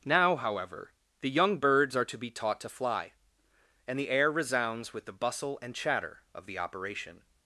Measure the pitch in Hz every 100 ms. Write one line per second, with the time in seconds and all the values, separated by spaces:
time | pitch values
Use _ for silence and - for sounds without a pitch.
0 | 135 170 180 156 117 101 90 78 - _
1 | _ _ 135 139 190 175 139 139 139 127
2 | 120 113 117 - 110 104 117 - 127 104
3 | 85 _ _ _ _ _ _ _ - 131
4 | 135 131 147 156 135 127 117 113 113 110
5 | - 98 120 - 143 139 120 120 156 131
6 | 82 - _ - 92 92 87 95 95 104
7 | - 87 _ _